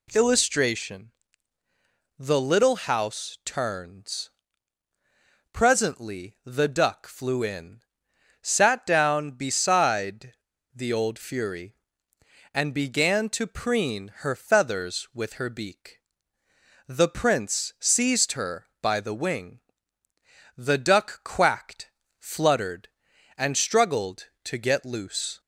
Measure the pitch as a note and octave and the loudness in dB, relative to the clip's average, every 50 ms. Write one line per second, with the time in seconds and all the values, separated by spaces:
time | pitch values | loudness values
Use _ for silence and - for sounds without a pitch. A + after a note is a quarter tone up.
0 | _ _ - G#3+ A#3 A#3+ B3 A#3+ - - - D3 C3+ A#2+ A2+ - - - G2+ F#2+ | _ _ 2 4 4 6 4 4 2 0 2 2 2 2 2 -2 -6 -10 -12 -14
1 | A2 A2+ _ _ _ _ _ _ _ _ _ _ _ _ _ _ _ _ _ _ | -16 -20 _ _ _ _ _ _ _ _ _ _ _ _ _ _ _ _ _ _
2 | _ _ _ - C3+ C3 D3+ C#3 C3 C3 E3 G3+ A#3 C4 B3 F#3+ - - B2+ A2+ | _ _ _ -12 0 2 2 2 4 4 4 6 6 4 4 0 0 0 0 0
3 | G#2+ G#2+ - - - - - _ _ - - C#3+ B2+ A2+ G2+ F#2 F2+ F2 G2 F#2+ | 0 -2 -4 -8 -10 -12 -14 _ _ -8 -4 -2 -2 -2 -4 -6 -10 -14 -18 -18
4 | G2 - - - - - _ _ _ _ _ _ _ _ _ _ _ _ _ _ | -14 -10 -10 -10 -10 -14 _ _ _ _ _ _ _ _ _ _ _ _ _ _
5 | _ _ _ _ _ _ _ _ _ _ _ - A3+ A#3+ C4 A#3+ A#3 E3 - - | _ _ _ _ _ _ _ _ _ _ _ 4 6 6 6 6 2 -2 -2 -6
6 | A#2 G#2+ G2+ F#2 F2+ G2 _ _ _ B2+ B2 C3+ D3 D3 C3 E3 D#3+ A#2+ - _ | -10 -10 -8 -10 -10 -14 _ _ _ -8 0 0 0 0 2 2 2 2 0 _
7 | - - - - C3 B2+ C3 B2 A2+ G#2+ G2 F2 E2 F2 G2+ A2+ _ _ _ _ | -20 -20 -14 -6 -4 -2 -2 0 -2 -2 -4 -8 -12 -14 -20 -20 _ _ _ _
8 | _ _ _ _ _ _ _ _ - - - - G3 A3+ B3+ B3 _ - E3+ D#3 | _ _ _ _ _ _ _ _ -6 -4 2 4 4 4 4 0 _ 2 4 4
9 | D3+ D3 D3 D3+ D3+ D3 C3 B2 C3+ C3+ - - - F#3+ F#3 F#3 E3 C3 A2 G#2 | 4 4 2 0 -2 -6 -10 -8 -6 -4 -2 -2 2 2 4 4 4 2 2 0
10 | G2 G2 G2 A2 - B2+ _ _ _ _ _ _ _ _ _ B2 B2 A#2+ A#2 A2 | -4 -6 -10 -12 -20 -20 _ _ _ _ _ _ _ _ _ -6 -2 0 0 0
11 | A2 A2 A2+ - - - C3 B2+ A2+ G2+ F#2 F2 F2 G2+ _ _ _ _ _ _ | 0 -2 -2 -6 -12 -8 -6 -4 -4 -4 -6 -8 -12 -14 _ _ _ _ _ _
12 | _ _ _ _ _ _ _ - _ _ - C#3 D3 D3 B2+ C#3+ C#3+ C3 A#2 - | _ _ _ _ _ _ _ -20 _ _ -4 -2 -2 -2 -2 -4 -4 -2 0 0
13 | D3+ E3+ G3 G#3+ A3 G#3+ - - A3+ - _ - - A#3+ A#3+ A#3 F#3 C3 A2 G2+ | 2 2 2 0 0 -2 -4 -4 -6 -6 _ -8 -2 0 0 0 0 -2 -4 -6
14 | F#2+ G#2 - - - C#3+ B2+ - - - A3 G#3+ F#3 A#2+ G#2 F#2 F2+ F2+ - - | -10 -14 -16 -8 -6 -6 -6 -6 0 4 4 4 4 2 -2 -4 -4 -6 -8 -10
15 | - _ _ A#2 A2 - - - C3 A#2+ A#2 A2+ G#2+ F#2+ F2 _ _ - - _ | -10 _ _ -8 -8 -8 -6 -8 -8 -8 -6 -8 -10 -10 -12 _ _ -20 -20 _
16 | _ _ _ _ _ _ _ _ _ _ _ _ _ _ _ _ _ - C3 C3 | _ _ _ _ _ _ _ _ _ _ _ _ _ _ _ _ _ -10 2 2
17 | E3+ E3 - - - A#3+ G#3 C3+ G2+ G2 - - - - _ _ - - - - | 2 2 2 0 2 2 2 2 0 -4 -4 -4 -4 -6 _ _ 0 0 2 2
18 | A#3+ B3+ B3+ A3 - - - C#3 G#2 F2 F2 - _ _ _ _ - A2 G#2+ G#2 | 2 2 2 2 0 0 -2 -6 -4 -6 -6 -10 _ _ _ _ -2 0 0 0
19 | G2+ A2 G#2 A2+ D3+ F#3 D#3+ A2 F2+ F2+ A2 A#2+ _ _ _ _ _ _ _ _ | -2 -6 -6 -4 -4 -4 -4 -6 -8 -14 -20 _ _ _ _ _ _ _ _ _
20 | _ _ _ _ _ _ _ - - - _ - A#2+ C3+ C#3+ C3+ B2 F3 F#3+ G#3 | _ _ _ _ _ _ _ -20 -20 -20 _ -8 -2 0 0 0 4 4 2 2
21 | G#3 - - - _ - - - F3+ D3+ A2+ - - - - - - _ _ _ | 2 -2 -18 -16 _ -10 0 2 2 2 2 -2 -10 -20 -20 -20 -20 _ _ _
22 | _ _ _ _ - - - - D#3 D#3 C#3+ B2 G#2 F#2 F2 F2+ - _ _ _ | _ _ _ _ -14 -12 -6 2 2 2 4 2 -2 -6 -8 -10 -16 _ _ _
23 | _ _ _ _ _ _ _ - C3 C#3+ C3+ - - - - A3 A#3 F#3 D3 A2+ | _ _ _ _ _ _ _ -4 -4 -2 0 -2 -2 2 4 4 4 4 2 -4
24 | G2 F#2 F#2 - - _ _ _ _ - - A#2+ A2 B2+ C3+ - - B2+ B2 A2+ | -4 -4 -10 -14 -20 _ _ _ _ -10 -10 -4 0 0 0 0 0 -6 -8 -8
25 | G2 F2+ - - - - - - _ | -8 -6 -8 -8 -8 -8 -10 -12 _